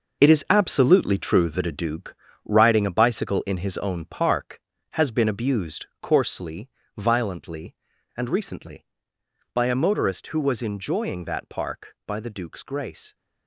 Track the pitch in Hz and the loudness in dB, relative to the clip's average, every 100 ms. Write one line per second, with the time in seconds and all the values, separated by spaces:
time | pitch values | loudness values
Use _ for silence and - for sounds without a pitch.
0 | _ _ 147 156 - 208 196 - 131 185 | _ _ 6 6 4 2 4 2 6 6
1 | - 98 - 98 85 78 85 73 82 80 | 4 -2 4 4 4 0 -4 -4 -6 -6
2 | - _ _ _ - 104 113 110 101 90 | -12 _ _ _ 0 4 6 4 2 2
3 | 120 - 110 98 - 92 98 - 101 87 | 2 2 -2 -2 -2 -4 -4 -4 -4 -4
4 | 78 - 165 82 - - _ _ _ - | -8 -4 0 0 -4 -20 _ _ _ -2
5 | 143 113 110 101 123 123 82 - - _ | 0 2 0 0 -2 -2 -4 -8 -12 _
6 | - 147 127 - 85 82 120 _ _ - | 0 2 2 -6 -8 -10 -14 _ _ -4
7 | 104 120 110 87 - 80 85 _ _ _ | 0 0 0 -6 -10 -12 -12 _ _ _
8 | _ - 123 185 - - - 76 _ _ | _ -8 -4 -4 -4 -10 -12 -18 _ _
9 | _ _ _ _ _ - 123 127 165 196 | _ _ _ _ _ -2 0 0 0 2
10 | 104 92 - 156 139 120 113 104 131 185 | 0 -2 -6 -2 -2 -2 -4 -4 -4 -4
11 | 214 90 82 80 _ - 73 - - _ | -2 -6 -6 -6 _ -6 -6 -8 -14 _
12 | - 107 113 101 85 - - 139 113 76 | -8 -8 -6 -8 -10 -12 -10 -8 -8 -10
13 | - _ _ _ | -14 _ _ _